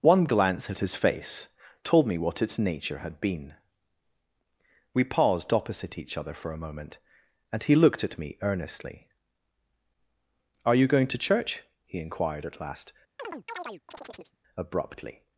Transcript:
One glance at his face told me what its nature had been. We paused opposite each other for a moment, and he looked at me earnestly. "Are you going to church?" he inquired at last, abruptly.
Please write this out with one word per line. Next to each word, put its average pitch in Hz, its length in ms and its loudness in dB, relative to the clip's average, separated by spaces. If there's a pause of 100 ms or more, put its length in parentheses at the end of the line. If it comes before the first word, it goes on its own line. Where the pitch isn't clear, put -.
One 180 220 6
glance 98 480 4
at 95 80 -6
his 98 160 0
face - 540 0 (340)
told 156 240 6
me 90 100 0
what 82 240 -2
its 110 160 0
nature 80 420 -2
had 82 220 -10
been. 76 320 -4 (1400)
We 127 80 4
paused 113 500 2
opposite - 420 -2
each - 220 -8
other 73 160 -8
for - 180 -8
a 80 120 -8
moment, 76 340 -10 (560)
and 110 80 -4
he 147 140 4
looked 160 280 6
at - 140 -6
me 76 240 -8
earnestly. - 680 -4 (1600)
"Are 117 100 6
you 131 120 6
going 135 180 4
to 131 140 -4
church?" - 420 0 (240)
he 90 140 -8
inquired 80 460 -6
at - 160 -12
last, - 320 -8 (1600)
abruptly. - 680 -8 (140)